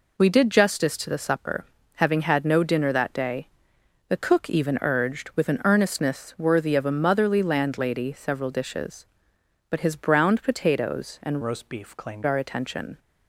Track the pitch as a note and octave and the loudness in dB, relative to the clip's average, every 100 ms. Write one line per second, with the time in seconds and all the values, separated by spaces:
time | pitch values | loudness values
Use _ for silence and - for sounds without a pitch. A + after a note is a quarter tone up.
0 | _ - F#3+ B3 B3 G#3+ G3+ - D#3 - | _ 2 4 6 6 6 4 2 -2 -2
1 | - D3 - C3+ - - - _ _ - | -6 -6 -2 -4 -4 -8 -8 _ _ 0
2 | D#3 D#3 D3+ D3 D3+ D#3 E3 D#3+ C#3+ C3 | 2 2 2 2 4 2 2 0 2 0
3 | B2 - B2+ B2+ - _ _ _ _ _ | -2 -4 -4 -6 -10 _ _ _ _ _
4 | _ F3+ - F4 - E3 C#3 C#3 D3 B2+ | _ -4 2 0 2 -2 0 -2 0 0
5 | B2 D3 - - D#3 D3 G3+ G#3 F#3+ - | -2 -4 -6 -4 -2 0 2 4 2 0
6 | C#3 - - - E3 E3 D#3 C#3+ C#3 C#3+ | -2 -4 -14 -4 2 2 2 0 0 0
7 | E3 G3 G#3+ G3+ F#3 D3 C#3 C3+ B2+ B2 | 0 0 0 0 0 0 0 -2 -4 -2
8 | B2+ D3 - C3+ C3 C3 B2+ - - - | -6 -6 -6 -4 -4 -4 -6 -8 -8 -12
9 | _ _ _ _ _ _ _ D#3+ E3 D3+ | _ _ _ _ _ _ _ -2 -2 -2
10 | - D3+ E3+ A3+ - - E3+ C3+ G#2+ D2 | 2 4 4 2 0 0 0 0 -2 -6
11 | - - D3+ D3 A#2+ A#2+ - A#2 G2 - | -10 -12 -6 -4 -4 -6 -8 -12 -12 -14
12 | - G#2+ C#3+ C#3 C3+ B2+ B2+ - - - | -14 -6 -4 -2 -4 -8 -8 -8 -10 -14
13 | _ _ | _ _